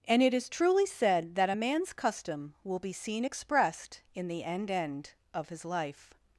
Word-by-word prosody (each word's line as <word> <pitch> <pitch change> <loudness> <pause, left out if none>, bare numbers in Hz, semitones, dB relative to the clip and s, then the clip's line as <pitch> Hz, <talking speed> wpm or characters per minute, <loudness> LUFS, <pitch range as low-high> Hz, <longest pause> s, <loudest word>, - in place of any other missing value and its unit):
And 235 +2 +7
it 260 0 +6
is 250 0 0
truly 370 +3 +5
said 185 - +2
that 190 -1 +4
a - - +2
man's 270 - 0
custom 160 - -3
will 185 -1 -3
be 190 0 -7
seen 220 +6 -4
expressed 270 - 0
in 180 -1 -6
the 170 -1 -5
end 180 +5 -4
end 150 -6 -3 0.2
of 160 +2 -6
his 165 0 -11
life. 165 -5 -5
190 Hz, 190 wpm, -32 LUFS, 165-250 Hz, 0.2 s, And